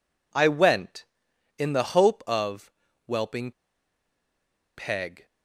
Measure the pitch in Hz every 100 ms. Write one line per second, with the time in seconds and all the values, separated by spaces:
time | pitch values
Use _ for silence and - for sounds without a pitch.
0 | _ _ _ 139 156 147 180 110 90 -
1 | _ _ _ _ _ _ 147 139 120 175
2 | 196 214 - 113 104 101 _ _ _ _
3 | - 117 110 120 123 _ _ _ _ _
4 | _ _ _ _ _ _ _ - - 101
5 | 90 87 _ _